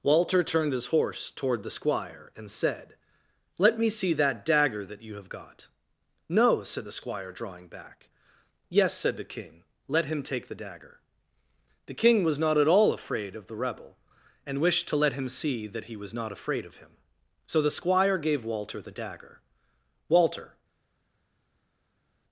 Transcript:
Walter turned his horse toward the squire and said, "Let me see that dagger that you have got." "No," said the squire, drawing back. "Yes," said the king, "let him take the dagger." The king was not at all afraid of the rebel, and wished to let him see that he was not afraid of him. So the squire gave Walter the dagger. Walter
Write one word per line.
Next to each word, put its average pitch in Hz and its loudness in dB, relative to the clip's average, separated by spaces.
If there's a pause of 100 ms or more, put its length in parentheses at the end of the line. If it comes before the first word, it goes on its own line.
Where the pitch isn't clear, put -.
Walter 175 4
turned 156 0
his 123 -2
horse 131 0
toward 127 -2
the 101 -8
squire 113 -4
and 107 -10
said, - -2 (640)
"Let 214 4
me 220 2
see 180 2
that 135 -2
dagger 147 2
that 101 -12
you 107 -12
have 95 -14
got." 85 -14 (600)
"No," 190 2
said 104 -4
the 104 -10
squire, 98 -8
drawing 90 -10
back. 85 -18 (600)
"Yes," 185 2
said 117 0
the 101 -8
king, 85 -14 (240)
"let 156 0
him 147 -4
take 127 -4
the 107 -10
dagger." 90 -14 (840)
The 131 -10
king 226 6
was 151 2
not 156 2
at 147 6
all 185 6
afraid 107 -4
of 107 -12
the 110 -10
rebel, 107 -8 (500)
and 139 -4
wished 170 2
to 151 0
let 147 2
him 135 -4
see 120 0
that 104 -8
he 113 -10
was 101 -10
not 113 -4
afraid 117 -6
of 87 -18
him. - -20 (480)
So 160 2
the 147 2
squire 185 2
gave 147 0
Walter 107 -4
the 98 -14
dagger. 98 -12 (680)
Walter - 2 (1700)